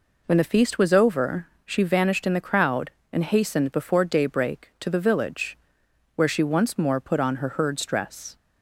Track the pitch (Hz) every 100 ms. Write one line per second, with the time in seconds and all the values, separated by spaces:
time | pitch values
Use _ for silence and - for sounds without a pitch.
0 | _ _ - 170 160 208 240 - 185 185
1 | 233 151 127 180 - _ - - 185 185
2 | 185 190 185 180 - 202 160 127 156 _
3 | _ 170 160 214 214 156 135 151 - 180
4 | 180 160 143 135 127 147 - _ - 180
5 | 202 190 98 - - - _ _ _ _
6 | _ - 156 - 147 160 226 - 147 135
7 | - 151 131 131 135 - 151 143 - 110
8 | - - - - _ _